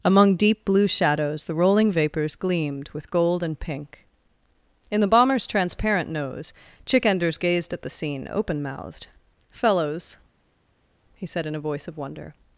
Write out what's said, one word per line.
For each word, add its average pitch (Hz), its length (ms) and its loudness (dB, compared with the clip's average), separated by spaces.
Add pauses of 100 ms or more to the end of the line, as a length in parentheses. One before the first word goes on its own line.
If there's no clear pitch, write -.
Among 196 320 6
deep 208 300 2
blue 196 220 4
shadows 151 580 0
the 165 80 -6
rolling 202 380 4
vapors 156 440 0
gleamed 151 560 -4
with - 200 -12
gold 175 320 2
and 160 160 -6
pink. 147 400 -10 (880)
In 208 100 0
the 208 80 4
bomber's 247 380 4
transparent 196 640 -2
nose, 147 440 -6 (340)
Chick 254 180 2
Enders 175 320 2
gazed 175 380 -2
at - 80 -10
the - 80 -8
scene, 143 420 -6
open 160 300 -2
mouthed. - 460 -10 (420)
"Fellows," 170 680 0 (1000)
he 185 100 -10
said 160 200 -6
in 151 100 -6
a 151 40 -6
voice 147 280 -6
of 156 80 -14
wonder. 151 380 -12 (240)